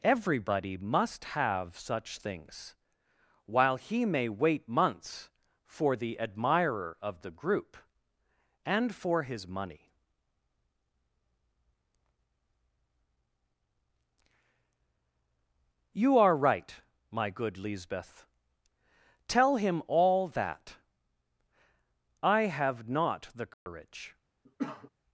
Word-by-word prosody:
Everybody 105 - +1
must 100 +3 -1
have 90 -2 -2
such - - -6
things, - - -11 0.7
while 130 +4 +4
he 225 - -2
may 145 - +1
wait 150 +4 0
months 115 - -1 0.4
for 145 -4 0
the 115 -1 -6
admirer 115 - 0
of 105 -4 -8
the 95 - -11
group 80 - -3 0.9
and 215 +5 +1
for 170 -3 0
his 120 - -9
money" 95 -4 -10 6.0
"You 255 +5 +6
are 190 -6 +8
right, 140 - +1 0.3
my 110 -1 -2
good 100 0 -5
Lisbeth. 95 -2 -9 1.0
Tell 260 +3 +5
him 185 -8 0
all 185 +4 +5
that; 160 - -6 1.4
I 215 +3 +4
have 135 - -2
not 160 +6 -1
the - - -7
courage. - - -16
130 Hz, 85 wpm, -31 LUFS, -, 6.0 s, are